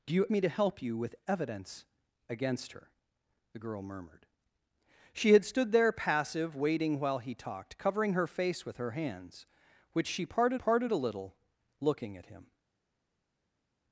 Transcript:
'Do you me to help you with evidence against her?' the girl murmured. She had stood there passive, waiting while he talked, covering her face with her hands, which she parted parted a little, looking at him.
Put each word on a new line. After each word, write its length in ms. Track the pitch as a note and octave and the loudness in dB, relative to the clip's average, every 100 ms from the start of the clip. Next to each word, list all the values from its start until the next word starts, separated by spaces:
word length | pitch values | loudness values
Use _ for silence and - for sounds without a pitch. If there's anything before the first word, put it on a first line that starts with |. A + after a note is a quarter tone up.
'Do 80 | - | 2
you 140 | F3 F#3+ | 2 4
me 100 | G#3 | 2
to 80 | F3+ | 2
help 320 | F3 G#3 - | 2 0 0
you 140 | B2 A2+ | -4 -2
with 200 | A#2 - - | -4 -6 -4
evidence 580 | F#3+ C3 G#2 F#2 - - _ _ _ - | -2 -2 -6 -10 -16 -18 _ _ _ -12
against 440 | A#2 C3 B2+ - | -4 -2 -2 -6
her?' 180 | - - _ _ _ _ _ _ | -16 -20 _ _ _ _ _ _
the 60 | A2+ | -10
girl 220 | A2+ G#2 | -6 -6
murmured. 460 | G2 G2 E2+ D#2+ _ _ _ _ _ _ _ _ - | -6 -10 -12 -20 _ _ _ _ _ _ _ _ -18
She 200 | - A3 | 0 8
had 140 | G#3 - | 8 8
stood 260 | C4 A3+ | -2 2
there 200 | A#3 A3+ | 4 4
passive, 640 | A3 - D3+ C#3+ E3 E3 C#3+ | 2 0 0 0 -4 -4 0
waiting 440 | D3 D#3+ D#3+ C#3+ | 0 2 0 0
while 200 | C#3+ C3+ | -2 -2
he 140 | A#2+ | -6
talked, 440 | A#2+ B2+ F#2+ - - | -8 -8 -8 -10 -4
covering 360 | G3 G3 G#3+ | -2 0 0
her 140 | F#3 E3+ | 0 0
face 380 | - F3+ E3 - | -2 -2 -2 -10
with 120 | G#2 | -6
her 140 | A#2+ | -6
hands, 540 | B2+ D3+ F#2 F2+ - - _ _ _ _ | -4 -6 -6 -14 -18 -20 _ _ _ _
which 140 | D#3+ D#3+ | -4 -2
she 180 | - - | -4 -2
parted 360 | - B3 | 2 2
parted 380 | B3+ - A3+ A#3+ | 2 2 2 2
a 120 | F#3+ | 0
little, 340 | A#2+ G#2 F#2+ _ _ _ _ _ | 0 -4 -10 _ _ _ _ _
looking 360 | C#3+ C#3+ G#2+ F#2+ | 0 0 -6 -10
at 100 | |
him. 280 | - F2+ F2+ _ _ _ _ _ _ _ _ _ _ _ _ _ _ | -16 -20 -20 _ _ _ _ _ _ _ _ _ _ _ _ _ _